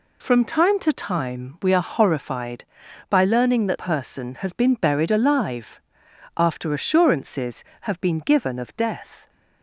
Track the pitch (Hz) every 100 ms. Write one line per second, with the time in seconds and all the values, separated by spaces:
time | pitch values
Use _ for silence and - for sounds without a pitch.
0 | _ _ - 247 233 - 359 415 320 -
1 | - 175 127 123 127 156 185 185 170 -
2 | 208 156 - 127 120 120 - _ - -
3 | - 190 190 233 247 247 202 - - 151
4 | - - 123 127 190 - 254 254 156 147
5 | 165 214 262 294 170 123 - - _ _
6 | _ _ - - 170 - 160 147 - 320
7 | 339 151 - - 123 - - _ - 185
8 | 185 160 - 294 131 123 123 - 226 165
9 | - - - _ _ _